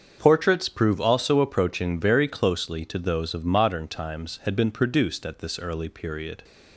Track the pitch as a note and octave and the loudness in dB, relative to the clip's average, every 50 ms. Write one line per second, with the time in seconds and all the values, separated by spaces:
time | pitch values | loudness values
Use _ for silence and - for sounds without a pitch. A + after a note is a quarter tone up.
0 | _ - - - - D3 D#3 D#3 - G3 F#3 F3 - - - - A#2 G#2+ G2 - | _ -20 -20 4 6 6 6 6 4 2 2 2 -2 -8 0 2 2 2 2 2
1 | - A2+ A#2+ B2+ - - D3 C#3 C#3 C#3 - - F#2 F2 - - F#2 F2 F2 E2 | 2 2 2 2 2 2 2 2 2 2 2 0 0 0 0 -2 -2 -2 -2 0
2 | F2+ G2+ A#2 C3+ D3 C#3+ - - - F#2+ F2 - - - E2+ D#2+ D#2+ - - F#2 | 2 4 4 4 2 0 -2 0 2 2 2 0 -4 -6 -6 -8 -8 -6 -6 -4
3 | E2+ F#2 E2+ D#2+ E2 D#2+ - E2+ D#2+ F2 F2+ G#2 A2+ G#2+ F#2 E2 D#2+ D#2+ - - | -2 -2 -2 -2 -4 -4 -6 -4 -2 2 2 4 4 2 0 -4 -8 -8 -8 -8
4 | E2 D#2 D#2 D#2+ E2 D#2+ - - - G#2+ G2 G#2 A#2 A2 G#2 - B2+ B2 B2 D#3 | -6 -6 -6 -8 -10 -10 -12 -6 -6 -2 0 0 0 0 2 0 -2 0 2 0
5 | A#2+ E2+ - - - D#2+ D2+ - - E2 - - E2+ F2 E2 D#2+ E2 D#2+ _ - | 0 0 -4 -8 -10 -10 -10 -8 -10 -10 -8 -8 -6 -6 -4 -4 -6 -8 _ -8
6 | - E2 D#2 D#2 D#2+ D#2+ D#2 - - - - - - - - | -8 -8 -6 -6 -8 -10 -12 -14 -18 -20 -20 -20 -20 -20 -20